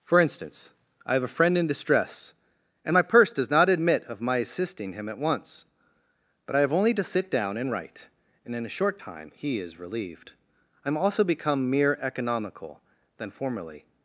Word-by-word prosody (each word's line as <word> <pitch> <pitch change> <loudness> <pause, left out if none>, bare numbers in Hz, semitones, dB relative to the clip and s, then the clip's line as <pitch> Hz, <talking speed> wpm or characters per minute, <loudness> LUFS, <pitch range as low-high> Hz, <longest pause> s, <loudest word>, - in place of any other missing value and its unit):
For 175 - +5
instance, 165 -4 -1 0.3
I - - -1
have 130 0 +2
a - - -2
friend 170 +5 +3
in 170 -2 +2
distress, 145 -2 -1 0.5
and 160 - -1
my 180 - +8
purse 230 +2 +7
does 135 -1 -3
not 165 +5 +6
admit 170 -2 +3
of 115 -2 -11
my 125 +1 0
assisting 120 - -4
him 105 0 -9
at 110 - -8
once, - - -3 0.8
but - - -4
I - - +5
have 145 +1 +3
only 215 +7 +4
to 200 - 0
sit 185 +1 -2
down 100 -2 -1
and 125 +1 -3
write, - - -8 0.4
and 120 - -8
in 115 -1 -5
a - - -10
short 200 +1 -1
time 80 - -14
he 145 -5 -4
is 85 -3 -11
relieved. 90 -2 -9 0.5
I - - -2
am 150 +2 0
also 200 +4 +2
become 145 -7 0
mere 140 +1 +3
economical 120 -6 -5 0.4
than 105 -2 -9
formerly.... 105 - -8
135 Hz, 190 wpm, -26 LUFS, 115-175 Hz, 0.8 s, my